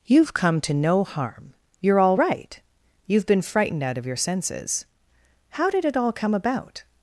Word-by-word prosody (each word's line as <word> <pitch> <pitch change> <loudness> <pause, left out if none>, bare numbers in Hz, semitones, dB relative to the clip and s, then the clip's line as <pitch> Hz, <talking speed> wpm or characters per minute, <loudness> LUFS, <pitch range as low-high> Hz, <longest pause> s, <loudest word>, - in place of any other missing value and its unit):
"You've 295 +5 +6
come 170 -3 +1
to 150 - -2
no 165 +7 +2
harm? 140 - -8 0.3
you're 195 +1 +4
all 185 0 +5
right? 320 - -1 0.5
you've 205 0 +1
been 200 -3 +4
frightened 185 -7 -1
out 130 -1 -3
of 125 - -9
your 130 -1 -5
senses? 180 +5 -2 0.7
how 355 +5 0
did 380 -4 -1
it 290 -3 0
all 240 -2 +1
come 215 -1 -2
about?" 240 +6 -4
195 Hz, 180 wpm, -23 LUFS, 160-235 Hz, 0.7 s, You've